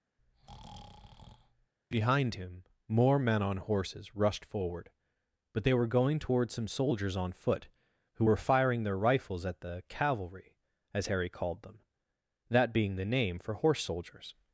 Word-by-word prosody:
Behind 120 +1 +2
him 90 -1 -13 0.2
more 125 +5 +5
men 115 -6 +2
on 100 -1 -1
horses 100 0 -4
rushed 105 -1 0
forward, 90 -4 -6 0.6
but - - -3
they 130 - +4
were 120 0 +3
going 140 +5 +3
toward 125 -4 +1
some 115 -2 -4
soldiers 100 -5 -1
on 90 0 -4
foot, - - -2 0.5
who 115 - 0
were 110 -1 +6
firing 130 -3 +3
their 100 -2 -1
rifles 105 -4 +1
at 90 -1 -6
the 90 +1 -9
"cavalry," 95 -11 -3 0.4
as - - -2
Harry 90 -2 0
called 90 -1 -6
them, - - -20 0.7
that 120 0 +4
being 105 -3 +1
the 95 +4 -4
name 110 -10 +1
for 110 - -6
horse 155 +7 +2
soldiers. 85 +1 -8
105 Hz, 150 wpm, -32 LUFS, 95-125 Hz, 0.7 s, were